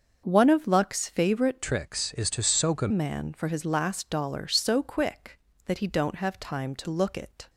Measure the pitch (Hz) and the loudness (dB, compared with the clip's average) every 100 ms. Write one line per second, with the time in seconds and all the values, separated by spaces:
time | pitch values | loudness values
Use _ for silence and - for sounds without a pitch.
0 | _ _ 185 190 254 311 254 185 202 - | _ _ 2 6 8 6 6 4 4 -4
1 | - - 175 220 262 254 - 117 - - | -4 0 2 4 0 0 -4 -4 -4 -6
2 | - - 107 - - - 160 156 113 208 | -6 -4 -4 0 0 2 2 0 0 0
3 | 139 143 151 151 160 160 160 156 165 190 | 0 -4 -6 -6 -4 -2 -2 0 -2 -4
4 | - 156 139 143 - - - 240 - - | -4 -4 -2 -6 -4 -2 2 0 0 -2
5 | 294 - - - _ _ - 180 190 170 | -2 -4 -20 -20 _ _ -6 -4 -2 0
6 | 147 - 190 - - 143 131 139 - 160 | -2 -2 -6 -6 -8 -6 -6 -6 -6 -2
7 | 190 - - - - | -2 -2 -14 -18 -20